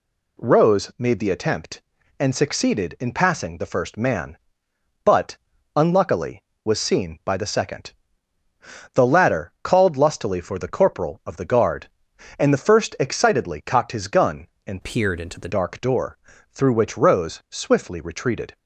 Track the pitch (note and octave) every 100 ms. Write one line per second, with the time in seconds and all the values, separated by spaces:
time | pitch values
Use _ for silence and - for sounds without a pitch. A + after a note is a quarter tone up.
0 | _ _ _ _ A2+ G3 C#3 G2+ - _
1 | A#2+ A2+ G#2 F2 D#3 F#2+ - - _ _
2 | _ _ C3+ C3 D3 - C4 A2+ E2+ -
3 | B2+ - F3+ E3 E2+ E2 F#2+ - E2 -
4 | B2+ G#2 C#2 D2+ _ _ _ _ _ _
5 | - B2+ F2 - _ _ _ D3 E3 F3+
6 | F#3 G2 C#2 B1+ _ _ A2 G#2+ - F#3+
7 | F2 D#2+ - F#2+ G2+ - G2 - - _
8 | _ _ _ _ _ _ - - - -
9 | B2 E3+ E3+ F2 D#2+ _ - F#3 F#3+ C3+
10 | D3+ - G#2 F#2 - F#2+ F2 - F#3+ -
11 | D#2+ D2+ - - - B2 F#2+ D2 - _
12 | _ _ - - C#3+ C#3 - A3 G#3+ -
13 | D#3 - A#3 D3 F2+ D2+ - B2+ - A2+
14 | F#2 F#3 B2 D2+ - _ - F#2+ - B2
15 | G#2 E2+ E2+ - F2 G2 F2 - B2+ A#2+
16 | C#2+ - _ - _ - C3+ A2+ G#2 -
17 | E3 A2+ E2 - _ - - A#3+ - F2
18 | E2+ - B2+ G#2+ A#1 _